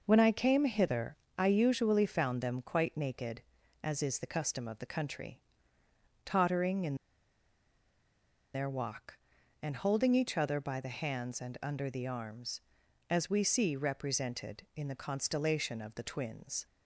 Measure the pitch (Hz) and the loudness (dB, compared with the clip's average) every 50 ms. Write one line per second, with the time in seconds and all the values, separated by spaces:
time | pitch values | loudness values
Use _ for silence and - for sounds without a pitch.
0 | _ - 214 220 226 226 214 - - 254 269 285 294 262 - 220 190 - 127 117 | _ 6 8 8 8 6 4 4 2 4 4 4 4 2 4 2 2 2 2 -2
1 | 113 131 147 _ _ _ _ - 185 196 202 208 233 254 247 - 233 214 214 208 | -2 -4 -10 _ _ _ _ 0 2 4 6 6 6 4 4 4 2 4 4 4
2 | 208 185 - 170 143 127 123 123 123 123 123 127 - - - 170 165 - _ 151 | 4 2 2 0 0 2 0 0 0 -2 -2 -4 -6 -2 0 2 2 2 _ -2
3 | 151 135 123 - 123 117 113 113 _ _ _ _ _ _ _ _ - 156 151 - | -4 -4 -4 -4 -6 -6 -6 -8 _ _ _ _ _ _ _ _ -4 -4 -2 0
4 | 151 139 131 - - - - 165 147 - - 135 120 113 110 - 127 - - 165 | -2 -2 -2 -4 -6 -4 -4 -4 -4 -2 -4 -4 -6 -6 -8 -8 -10 -6 -4 -4
5 | 151 139 - - 107 110 123 _ _ _ _ _ _ _ _ _ _ _ _ _ | -4 -4 -6 -10 -10 -12 -12 _ _ _ _ _ _ _ _ _ _ _ _ _
6 | _ _ _ _ _ - - 196 180 175 180 175 180 185 190 196 185 151 139 135 | _ _ _ _ _ 0 2 4 4 4 4 2 2 2 0 0 -2 -2 -2 -4
7 | _ _ _ _ _ _ _ _ _ _ _ _ _ _ _ _ _ _ _ _ | _ _ _ _ _ _ _ _ _ _ _ _ _ _ _ _ _ _ _ _
8 | _ _ _ _ _ _ _ _ _ _ - 135 139 139 135 131 120 110 107 - | _ _ _ _ _ _ _ _ _ _ -4 -2 -2 -2 -2 -2 -4 -4 -6 -10
9 | _ - - _ _ _ _ _ _ _ _ _ - 151 135 123 - 196 208 220 | _ -18 -20 _ _ _ _ _ _ _ _ _ -6 -6 -6 0 2 2 4 4
10 | 254 254 247 254 254 - - 170 151 143 147 147 139 147 131 131 131 131 120 - | 4 4 4 4 2 2 0 0 0 0 0 -2 -2 -4 -6 -4 -6 -8 -6 -4
11 | 165 147 135 123 120 123 123 - 127 123 120 - - 143 143 135 139 135 127 131 | -4 -2 -2 -2 -4 -6 -6 -6 -8 -8 -8 -6 -6 -6 -4 -4 -4 -4 -4 -4
12 | 123 127 127 120 113 110 107 120 123 - - - _ _ _ _ _ _ _ _ | -4 -4 -4 -6 -6 -8 -10 -10 -10 -10 -10 -10 _ _ _ _ _ _ _ _
13 | _ _ 170 175 160 - 196 208 202 - - - 226 165 143 135 147 143 135 - | _ _ 0 0 2 2 0 2 2 2 2 2 2 2 0 0 -2 -2 -2 -2
14 | - 143 131 - 135 123 120 - - 107 104 - - _ _ 156 147 139 135 - | -4 -2 -2 -2 -2 -4 -4 -6 -8 -10 -12 -14 -18 _ _ -6 -6 -6 -6 -6
15 | - - 139 139 - - - 147 147 156 156 151 - - 123 113 107 110 - - | -6 -6 -4 -4 -4 -2 -2 0 2 2 0 0 -2 -4 -6 -6 -8 -8 -8 -8
16 | 120 - - 151 131 110 110 - - - - - - _ _ _ _ | -8 -6 -6 -6 -6 -6 -8 -12 -12 -10 -10 -10 -10 _ _ _ _